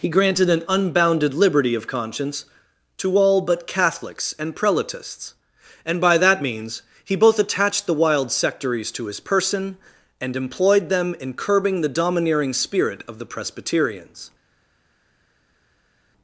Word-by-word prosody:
He -, -, -2 dB
granted 190 Hz, +1 st, +3 dB
an 165 Hz, -1 st, +2 dB
unbounded 170 Hz, -6 st, +2 dB
liberty 145 Hz, -10 st, +3 dB
of 115 Hz, -1 st, -6 dB
conscience 140 Hz, +5 st, -5 dB, 0.5 s
to 190 Hz, +1 st, +1 dB
all 195 Hz, -1 st, +5 dB
but 175 Hz, -2 st, -2 dB
Catholics 180 Hz, -4 st, -1 dB
and 155 Hz, +1 st, -6 dB
Prelatists; 455 Hz, -, -3 dB, 0.5 s
and 170 Hz, +2 st, -2 dB
by 175 Hz, -1 st, +6 dB
that 185 Hz, -1 st, +4 dB
means 110 Hz, -4 st, -6 dB, 0.2 s
he 195 Hz, -, -2 dB
both 220 Hz, 0 st, +5 dB
attached 205 Hz, 0 st, 0 dB
the 165 Hz, -2 st, -1 dB
wild 145 Hz, -6 st, +2 dB
sectaries 125 Hz, -4 st, -2 dB
to 115 Hz, -, -7 dB
his 105 Hz, -, -7 dB
person, 195 Hz, 0 st, -1 dB, 0.4 s
and 130 Hz, 0 st, -5 dB
employed 185 Hz, +9 st, +1 dB
them 180 Hz, -2 st, -1 dB
in 130 Hz, -1 st, -8 dB
curbing 200 Hz, +1 st, 0 dB
the 150 Hz, -, 0 dB
domineering 165 Hz, -4 st, 0 dB
spirit -, -, -1 dB
of -, -, -13 dB
the -, -, -11 dB
Presbyterians. -, -, -5 dB
170 Hz, 135 wpm, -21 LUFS, 140-195 Hz, 0.5 s, by